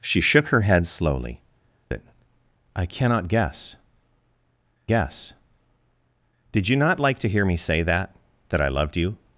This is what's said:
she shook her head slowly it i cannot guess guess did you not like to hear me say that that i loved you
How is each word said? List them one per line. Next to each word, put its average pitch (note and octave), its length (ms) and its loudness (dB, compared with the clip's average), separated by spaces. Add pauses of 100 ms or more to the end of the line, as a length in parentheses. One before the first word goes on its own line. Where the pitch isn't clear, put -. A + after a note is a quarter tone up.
she - 200 0
shook D3 260 4
her B2+ 140 2
head F#2 240 4
slowly C2 540 -2 (500)
it G#1+ 140 -8 (720)
i F2+ 120 -4
cannot A#2 420 -2
guess - 480 -2 (1080)
guess - 480 -2 (1200)
did G2 160 0
you C3 80 2
not D3 240 0
like C3+ 200 0
to A2+ 80 -2
hear G2+ 160 2
me F2+ 120 2
say E2 260 0
that E2+ 320 -2 (340)
that D#2+ 120 -2
i C#2 80 2
loved D2 280 -2
you F2 220 -2 (200)